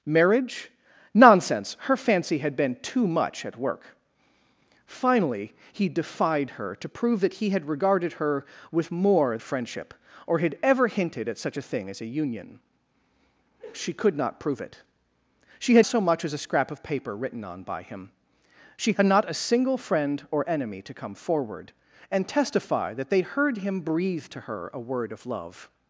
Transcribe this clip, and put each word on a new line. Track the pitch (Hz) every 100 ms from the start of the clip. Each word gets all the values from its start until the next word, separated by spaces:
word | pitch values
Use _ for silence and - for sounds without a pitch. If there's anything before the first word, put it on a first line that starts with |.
Marriage? | - 160 175 233 254 - - _ _ _ _
Nonsense! | 202 247 190 - 113 101 -
Her | - 269
fancy | - 190 - 156
had | 151
been | 139 139 123
too | - 254
much | 208 160 - -
at | 110 113
work." | 127 - - _ _ _ _ _ _ _ _ _
Finally, | _ - 254 247 160 107 107 _ -
he | - 190
defied | 151 156 - 175 151 139
her | - 101
to | 101 156
prove | - 240 226
that | 185
he | - 214
had | 190 147
regarded | 147 190 196 170
her | - 151 139 - - -
with | 160 160
more | 170 196 185 135 113
friendship, | - 135 117 - 76 - _ - -
or | 165
had | 175 -
ever | 254 262 233
hinted | - 170 - 110
at | 107
such | 151 139
a |
thing | - 127 95
as | 98
a | 113
union. | 143 147 110 90 - _ _ _ _ _ _ _ _ _ _ -
She | - -
could | 160 214 147
not | 123 -
prove | 151 135
it. | 90 - _ _ _ _ _ _ _ -
She | - 233
had | 214
so | 240
much | 180 165
as | 160
a | 143
scrap | - 156 131
of | 147
paper | - 139 - 104
written | 127 120
on | 98 90
by | 92 90
him; | 90 101 95 _ _ _ _ _ - -
she | -
had | 196 196
not | 196 196
a | 156
single | - 240 254 254
friend | - 165 143 143 -
or | 151 139
enemy | 156 117 95
to | -
come | 123 107
forward | 98 - 156 117 87 90 _ _ _ -
and | 196 190
testify | 294 277 202 - 131 90
that | 110 135
they | 190
heard | 175 - 285 220
him | 196 190
breathe | 156 160 190 165 -
to | 131
her | - 104 87
a | 131
word | 117 131 110
of | 107 123
love. | 110 85 92 - _